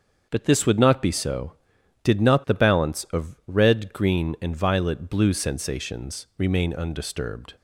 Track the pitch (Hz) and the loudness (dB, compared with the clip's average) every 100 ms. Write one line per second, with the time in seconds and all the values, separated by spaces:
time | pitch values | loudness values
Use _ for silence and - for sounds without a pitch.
0 | _ _ _ 110 - 143 - 107 127 131 | _ _ _ -4 2 2 4 4 4 4
1 | 92 - 73 65 67 _ _ _ _ _ | 0 -2 -4 -6 -8 _ _ _ _ _
2 | - 104 117 139 - 101 110 92 78 80 | 0 2 4 2 0 2 4 4 0 -4
3 | - 85 80 - - 95 110 113 101 - | -6 -6 -6 -14 -4 2 4 4 -4 -2
4 | 98 90 82 - 87 80 95 95 87 76 | 0 2 -2 -4 -6 -2 0 0 0 -4
5 | 90 98 104 92 - 69 - 65 - 58 | -4 0 2 2 -4 -6 -6 -8 -8 -10
6 | 64 - - - 95 92 87 - 82 78 | -10 -12 -16 -4 0 0 0 -2 -6 -6
7 | - - 60 55 60 _ | -8 -8 -8 -10 -16 _